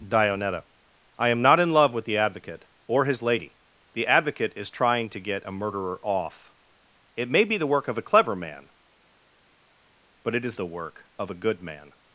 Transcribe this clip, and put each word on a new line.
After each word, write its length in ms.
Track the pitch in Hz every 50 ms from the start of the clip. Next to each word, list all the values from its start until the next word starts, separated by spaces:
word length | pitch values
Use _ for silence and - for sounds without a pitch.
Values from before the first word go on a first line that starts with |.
| 117
Dionetta, 580 | 98 117 110 107 104 101 98 101 98 90 82 - _ _ _ _ _ _ _ _ _ _ -
I 100 | 120 120
am 120 | 120 120
not 180 | 120 131 151 170
in 120 | 175 170
love 220 | 160 151 147 131 120
with 120 | 117 107
the 120 | 117 104
Advocate 480 | 107 107 107 92 101 - - 82 - - _ _ _ _
or 180 | - 113 135 135
his 160 | 139 131 110
lady. 340 | 117 117 120 110 82 67 _ _ _ _ _ _ _ _ _
The 140 | 113 110
Advocate 460 | 113 131 160 156 147 - - 117 104 -
is 160 | 101 101 -
trying 380 | - - 127 120 120 120 113 104
to 100 | - 101
get 240 | 92 101 98 98 -
a 80 | 98
murderer 480 | 95 98 104 107 98 98 95 90 92 -
off; 500 | - 107 98 95 85 78 - - - - _ _ _ _ _ _ _ _ _ _ _ _ _
it 140 | - 123 123
may 140 | 135 185 226
be 140 | 208 220 196
the 80 | 156
work 220 | 139 143 139 - -
of 100 | 113 113
a 40 |
clever 320 | - - - 214 208 123 101
man, 360 | 92 85 80 73 71 67 - _ _ _ _ _ _ _ _ _ _ _ _ _ _ _ _ _ _ _ _ _ _ _ _ _ _ _ _ _ _
but 120 | _ 113 113
it 100 | 120 120
is 140 | 123 110
the 80 | - 95
work 420 | 85 82 87 82 76 - - - _ _ -
of 100 | 101 92
a 60 | 95
good 260 | 87 - 110 104 87
man. 320 | 92 85 76 73 73 73 - _ _ _